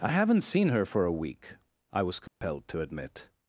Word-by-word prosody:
"I - - +1
haven't 210 +5 +5
seen 185 +1 +4
her 110 -7 +2
for 95 - 0
a 85 - +1
week," 80 -5 -7 0.4
I 100 - +1
was 90 -1 -1
compelled 70 -2 -8
to - - -5
admit. - - -9
100 Hz, 205 wpm, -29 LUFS, -, 0.4 s, haven't